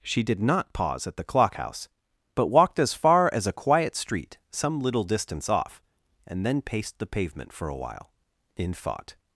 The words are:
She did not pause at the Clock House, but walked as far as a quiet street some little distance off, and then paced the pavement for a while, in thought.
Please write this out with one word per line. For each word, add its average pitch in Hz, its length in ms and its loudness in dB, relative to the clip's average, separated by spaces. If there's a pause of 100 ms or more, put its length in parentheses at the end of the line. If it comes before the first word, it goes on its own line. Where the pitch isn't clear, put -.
She - 220 -2
did 107 180 0
not 147 320 0
pause 69 320 -2
at 92 120 -8
the 87 60 -10
Clock 120 320 2
House, - 320 -10 (460)
but 127 140 2
walked 160 320 4
as 139 140 2
far 175 400 6
as 107 120 -2
a - 80 0
quiet 156 420 0
street - 420 -6 (120)
some 151 300 -4
little 123 240 0
distance 92 440 -4
off, - 340 -2 (440)
and 92 200 -4
then 135 160 0
paced - 380 -6
the 107 60 -4
pavement 80 480 -6
for 82 140 -8
a 71 80 -6
while, 60 360 -10 (440)
in 90 180 -2
thought. - 420 -8 (200)